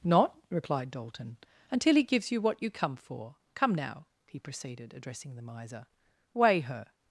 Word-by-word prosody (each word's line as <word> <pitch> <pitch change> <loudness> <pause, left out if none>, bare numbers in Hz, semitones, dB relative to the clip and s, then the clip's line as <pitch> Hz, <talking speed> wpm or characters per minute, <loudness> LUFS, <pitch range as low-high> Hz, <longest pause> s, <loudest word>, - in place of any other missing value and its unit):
"Not," 170 -1 +5
replied 145 -6 -3
Dalton, 115 -2 -12 0.3
"until 265 +4 +4
he 300 - +8
gives 250 -5 0
you 235 -2 -1
what 220 0 +1
you 225 - -4
come 165 -8 -3
for. 115 0 -14 0.2
Come 265 -8 +2
now," 150 0 -7 0.2
he 145 - -14
proceeded, 125 -5 -12
addressing 130 +1 -13
the 120 - -15
miser, 115 0 -14 0.5
"weigh 230 -7 +5
her. 125 -4 -10
140 Hz, 170 wpm, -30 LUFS, -, 0.5 s, he